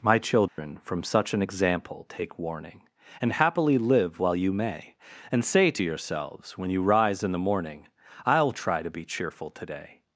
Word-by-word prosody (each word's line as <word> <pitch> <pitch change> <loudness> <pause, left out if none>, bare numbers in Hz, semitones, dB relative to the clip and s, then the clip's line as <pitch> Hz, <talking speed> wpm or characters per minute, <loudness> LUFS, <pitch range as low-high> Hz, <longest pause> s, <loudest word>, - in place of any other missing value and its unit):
My - - +6
children, 75 -2 0
from 85 -2 -5
such 105 -2 +1
an 100 - +1
example 95 -3 -1
take - - -9
warning, 80 -1 -9 0.4
And 120 -1 +1
happily 155 -3 +4
live 115 -9 +2
while 90 -1 +2
you 95 +2 0
may; 100 -5 -5 0.3
And 120 -2 +1
say 190 +7 +5
to 105 - -3
yourselves, 80 -4 -5
when 95 0 -6
you 95 0 0
rise 105 0 +3
in 100 - 0
the 90 +1 -3
morning, 80 -7 -3 0.4
"I'll - - +4
try - - -2
to 85 - -7
be 80 0 -10
cheerful - - -7
today." - - -13
95 Hz, 175 wpm, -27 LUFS, 85-110 Hz, 0.4 s, My